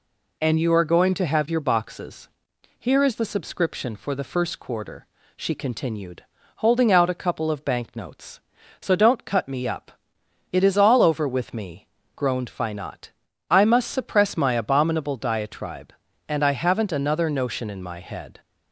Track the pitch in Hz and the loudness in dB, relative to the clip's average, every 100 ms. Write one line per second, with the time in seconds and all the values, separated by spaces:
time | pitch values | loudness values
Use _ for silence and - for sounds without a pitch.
0 | _ _ _ _ 160 160 165 165 156 170 | _ _ _ _ 0 2 4 2 4 4
1 | 185 185 165 151 147 165 139 113 - - | 4 0 0 0 0 -2 0 0 -2 -12
2 | 80 - - _ _ _ _ _ 247 269 | -14 -14 -20 _ _ _ _ _ 0 2
3 | 277 226 226 196 - - 165 - 127 107 | 2 0 -4 -4 -6 -2 -2 -2 -8 -6
4 | - 135 135 175 170 - - 113 107 73 | -6 -6 -4 -2 -4 -6 -8 -8 -8 -14
5 | _ _ _ - - 156 127 120 131 107 | _ _ _ -10 -6 -4 -4 -4 -6 -6
6 | 92 87 _ _ _ _ 220 240 233 180 | -8 -14 _ _ _ _ 2 4 6 6
7 | 175 175 185 - 156 147 - 123 117 - | 4 0 -4 -2 -2 -2 -2 -2 -4 -10
8 | 85 - - - _ _ - - - 180 | -10 -14 -20 -20 _ _ -20 -14 0 4
9 | 214 254 - 196 - 131 123 95 - _ | 4 4 0 -2 -2 -4 -4 -6 -10 _
10 | _ _ _ _ _ 185 196 196 202 247 | _ _ _ _ _ 2 2 4 4 6
11 | 175 156 147 127 120 117 95 80 _ _ | 4 2 -2 -2 -4 -8 -8 -12 _ _
12 | _ - 139 127 123 - 113 104 85 - | _ -4 -2 -2 -4 -6 -6 -4 -10 -12
13 | - _ _ _ _ 175 214 240 - - | -20 _ _ _ _ 4 6 2 0 -6
14 | - 208 202 - 135 120 110 139 160 160 | 0 2 2 0 0 0 2 2 2 0
15 | 147 127 127 113 107 - 95 76 73 _ | -4 -4 -2 -2 -4 -8 -10 -10 -14 _
16 | _ _ - 147 143 131 175 190 214 147 | _ _ -6 0 0 0 0 0 0 -2
17 | 143 156 165 143 127 - 110 98 92 87 | -2 0 0 0 -2 -4 -6 -6 -8 -10
18 | 92 98 71 - _ _ _ | -10 -10 -10 -18 _ _ _